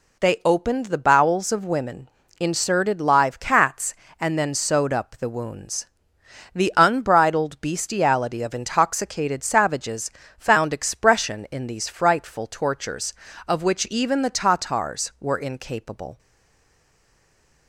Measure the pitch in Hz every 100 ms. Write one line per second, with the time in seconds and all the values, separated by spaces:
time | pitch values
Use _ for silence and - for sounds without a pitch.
0 | _ _ 185 175 170 175 233 254 220 160
1 | 139 139 151 180 190 214 190 156 123 -
2 | 131 _ _ _ 170 165 - 180 196 185
3 | 147 139 135 - - 254 139 - - -
4 | _ _ 165 156 147 139 - 151 143 127
5 | - - 120 117 113 101 - - - _
6 | _ _ _ - - 180 190 - 170 254
7 | 208 175 160 160 151 143 151 175 - 220
8 | 151 131 120 117 117 123 123 - 165 -
9 | 202 - 147 135 - 226 202 143 117 110
10 | - _ - _ - 208 156 147 - -
11 | 220 226 - 107 104 139 123 113 - -
12 | 175 170 - - 113 - 147 139 - 65
13 | - - - - - 170 180 190 - 226
14 | 247 277 262 - 202 180 - 120 76 58
15 | - _ 139 135 139 127 - 117 - 104
16 | 71 120 _ _ _ _ _ _ _ _
17 | _ _ _ _ _ _